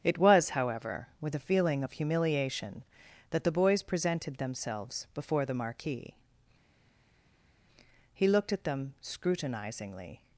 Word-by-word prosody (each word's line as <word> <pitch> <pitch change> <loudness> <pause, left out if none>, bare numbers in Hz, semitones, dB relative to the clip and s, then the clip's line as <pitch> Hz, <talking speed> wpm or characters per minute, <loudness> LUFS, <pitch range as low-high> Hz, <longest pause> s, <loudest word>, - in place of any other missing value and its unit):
It 170 0 +2
was, 190 -2 +9
however, 125 -1 -3
with 150 0 -4
a - - -3
feeling 165 -3 +2
of 130 +1 -5
humiliation 155 -4 -1 0.5
that 165 - 0
the 170 - +3
boys 190 +3 +4
presented 170 -6 -2
themselves 125 -4 -5
before 145 0 0
the 130 -2 -3
marquis. 120 +2 -6 2.0
He 195 - +3
looked 205 +1 +4
at 195 - -3
them 135 -4 -4
scrutinizingly. 110 - -5
145 Hz, 120 wpm, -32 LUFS, 130-175 Hz, 2.0 s, was